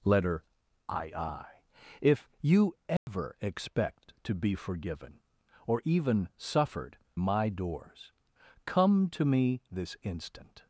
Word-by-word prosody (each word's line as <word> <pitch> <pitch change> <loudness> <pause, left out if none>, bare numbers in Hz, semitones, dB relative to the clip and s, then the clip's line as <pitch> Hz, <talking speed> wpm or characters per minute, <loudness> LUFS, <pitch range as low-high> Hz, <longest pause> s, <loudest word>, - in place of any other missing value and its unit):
LETTER 90 -5 +3 0.5
I - - -4
I. - - -6 0.5
"If 145 +1 +4
you 180 +4 +5
ever 125 - -3
expect - - -4
to - - -1
be 100 +3 0
forgiven, 90 -3 -8 0.5
or 115 0 +1
even 130 - +2
suffered 150 -2 -1 0.2
my 100 +4 +2
doors, 90 -4 -7 0.5
come 190 +1 +5
to 155 - 0
me 130 -2 +3
this 90 -1 -6
instant." 85 -6 -10
115 Hz, 110 wpm, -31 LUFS, 95-150 Hz, 0.5 s, you